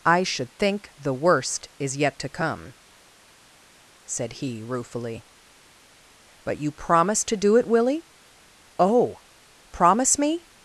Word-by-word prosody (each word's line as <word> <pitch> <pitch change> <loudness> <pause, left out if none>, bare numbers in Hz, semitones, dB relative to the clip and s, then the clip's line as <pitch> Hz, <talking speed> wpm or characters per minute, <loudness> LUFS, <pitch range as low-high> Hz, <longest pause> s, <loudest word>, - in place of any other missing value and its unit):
'I 170 +2 +5
should 130 -9 -4
think 205 0 -1
the 140 -1 -3
worst 135 -1 +1
is 140 -1 -5
yet 145 -2 0
to - - -7
come,' - - -6 1.3
said 120 -1 -5
he 120 -4 -8
ruefully. 120 -1 -9 1.2
'But - - -4
you 150 +1 -4
promise 170 +7 +2
to 225 - -2
do 205 +3 +4
it, 245 - +3
Willie? 245 +8 +1 0.7
Oh, 210 +8 +3 0.5
promise 190 +11 +5
me?' 320 +4 -2
170 Hz, 125 wpm, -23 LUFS, 130-220 Hz, 1.3 s, I